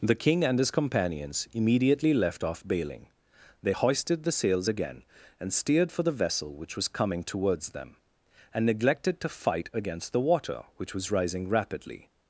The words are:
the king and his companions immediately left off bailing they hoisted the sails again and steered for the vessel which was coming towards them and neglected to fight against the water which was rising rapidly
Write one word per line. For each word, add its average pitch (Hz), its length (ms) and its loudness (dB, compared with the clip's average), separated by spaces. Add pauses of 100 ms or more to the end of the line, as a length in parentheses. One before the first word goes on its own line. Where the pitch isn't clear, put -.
the 117 120 4
king 165 280 2
and 127 140 2
his 131 140 2
companions 87 800 -2
immediately 127 580 4
left 98 320 2
off 82 240 -4
bailing 80 440 -4 (520)
they 95 120 2
hoisted 139 500 0
the 160 100 0
sails 92 380 2
again 80 380 -4 (340)
and 95 140 -4
steered 160 360 2
for - 140 -2
the 156 140 0
vessel 80 360 -2
which 78 220 -12
was 98 140 -4
coming 92 340 0
towards 95 460 -2
them 65 260 -12 (580)
and 113 120 2
neglected 120 560 2
to 165 80 -4
fight 85 420 -2
against 87 400 -6
the 123 80 2
water 131 440 0 (120)
which - 180 -10
was 95 180 -4
rising 92 360 0
rapidly 92 600 -2 (200)